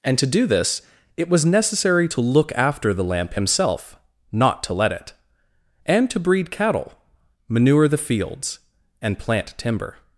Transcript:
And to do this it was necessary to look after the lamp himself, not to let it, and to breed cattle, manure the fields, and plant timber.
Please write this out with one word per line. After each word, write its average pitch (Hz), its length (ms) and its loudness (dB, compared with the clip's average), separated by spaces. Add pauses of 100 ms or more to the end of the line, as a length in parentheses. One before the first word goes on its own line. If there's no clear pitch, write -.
And 131 160 0
to 143 60 0
do 175 220 2
this 95 340 0 (360)
it 170 120 -4
was 170 160 2
necessary 185 600 2
to 147 140 -4
look 131 320 2
after 123 400 0
the 92 120 -2
lamp 90 300 -2
himself, 101 640 -2 (360)
not 117 320 2
to - 80 -8
let 98 200 0
it, - 200 -12 (720)
and 233 260 2
to - 80 -4
breed 180 320 0
cattle, 202 420 -4 (560)
manure 135 400 4
the 147 80 2
fields, - 600 -6 (440)
and 107 160 -2
plant - 400 -4
timber. - 400 -6 (200)